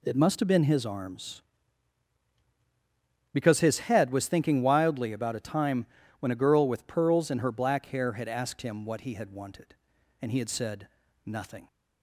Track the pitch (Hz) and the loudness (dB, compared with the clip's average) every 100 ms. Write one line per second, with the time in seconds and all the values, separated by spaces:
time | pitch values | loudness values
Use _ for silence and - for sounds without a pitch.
0 | - 123 165 - 190 185 143 147 117 98 | -2 2 2 2 2 4 4 2 -2 -8
1 | 92 90 - - _ _ _ _ _ _ | -10 -14 -16 -18 _ _ _ _ _ _
2 | _ _ _ _ _ _ _ _ _ _ | _ _ _ _ _ _ _ _ _ _
3 | _ _ _ 143 170 151 160 - - 226 | _ _ _ 2 4 6 4 2 4 4
4 | 131 131 - 175 156 139 127 147 165 135 | 4 0 0 0 2 2 4 4 2 0
5 | 117 107 117 110 - 156 143 127 110 _ | -6 -4 -6 -6 -6 -2 -2 -2 -6 _
6 | _ _ 127 120 139 151 139 117 - - | _ _ -4 0 4 4 4 -2 -4 0
7 | 165 170 160 127 127 113 127 139 - 135 | 2 2 0 -4 -4 -2 -2 -2 -4 -4
8 | 123 107 110 117 123 - 120 107 107 110 | -4 -6 -8 -6 -8 -8 -10 -8 -8 -8
9 | 135 104 101 98 98 - - _ _ _ | -8 -10 -10 -12 -14 -16 -20 _ _ _
10 | _ _ 117 131 113 - 113 104 95 _ | _ _ -4 -4 -4 -4 -6 -8 -16 _
11 | _ _ - 110 101 101 - _ _ _ | _ _ -10 -10 -10 -16 -20 _ _ _